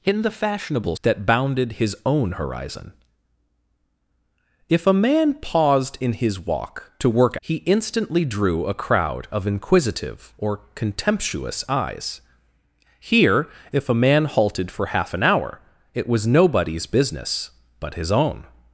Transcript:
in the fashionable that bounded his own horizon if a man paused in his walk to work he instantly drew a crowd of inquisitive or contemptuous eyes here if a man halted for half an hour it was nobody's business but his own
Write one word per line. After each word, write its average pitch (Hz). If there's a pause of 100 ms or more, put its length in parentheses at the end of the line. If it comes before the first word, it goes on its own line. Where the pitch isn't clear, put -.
in 208
the 220
fashionable 151
that 104
bounded 127
his 104 (120)
own 127
horizon 64 (1800)
if 165
a 190
man 285
paused 143
in 120
his 104
walk -
to 123
work 117
he 160 (100)
instantly 196
drew 98
a 98
crowd 80
of 98
inquisitive 101
or 104 (180)
contemptuous 104
eyes 98 (760)
here 147 (220)
if -
a 117
man 143
halted 104
for -
half -
an 92
hour 143 (360)
it 123
was 113
nobody's 117
business - (300)
but -
his 82
own 117 (280)